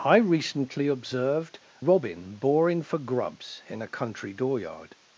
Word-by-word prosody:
I 205 Hz, -, +8 dB
recently 145 Hz, -, +2 dB
observed 135 Hz, +4 st, -1 dB, 0.2 s
robin 100 Hz, -, +1 dB
boring 160 Hz, +9 st, +3 dB
for 165 Hz, +2 st, -3 dB
grubs 125 Hz, -2 st, -5 dB
in -, -, -9 dB
a -, -, -6 dB
country 100 Hz, -, -7 dB
dooryard. 130 Hz, 0 st, -4 dB
140 Hz, 130 wpm, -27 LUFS, 125-165 Hz, 0.2 s, I